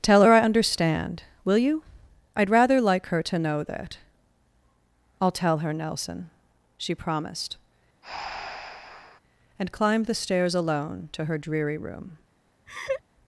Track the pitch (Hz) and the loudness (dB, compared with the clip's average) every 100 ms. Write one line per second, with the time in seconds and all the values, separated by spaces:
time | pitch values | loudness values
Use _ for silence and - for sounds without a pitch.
0 | - 202 202 226 220 220 - - 165 160 | 8 8 10 8 6 2 2 0 0 0
1 | - 170 - _ 185 208 262 311 - - | -4 -10 -16 _ 0 2 2 -2 -6 -20
2 | - _ _ - 196 226 254 262 220 185 | -20 _ _ -2 4 6 6 4 4 0
3 | - 170 - 170 160 151 151 - - - | 0 -4 -2 -2 0 -2 -4 -8 -10 -16
4 | - _ _ _ _ _ _ _ _ _ | -20 _ _ _ _ _ _ _ _ _
5 | _ _ 185 175 180 156 156 156 156 151 | _ _ -2 0 0 0 -2 -6 -6 -8
6 | - 175 175 _ _ _ _ _ - 170 | -8 -10 -14 _ _ _ _ _ -8 -6
7 | - 156 160 - - - _ _ _ _ | -4 -6 -6 -10 -12 -14 _ _ _ _
8 | - - - - - - - - - - | -16 -12 -10 -10 -12 -14 -16 -18 -20 -20
9 | - - _ _ _ - 190 - 214 226 | -20 -20 _ _ _ -10 -10 -2 0 2
10 | 220 214 - 185 180 175 165 151 147 180 | 0 -4 -2 0 0 0 -2 -2 -4 -10
11 | 160 - 156 156 160 156 147 156 - - | -12 -8 -6 -6 -4 -4 -4 -6 -10 -12
12 | - 156 _ _ _ _ - 1017 988 539 | -16 -20 _ _ _ _ -20 -14 -8 -8
13 | _ _ | _ _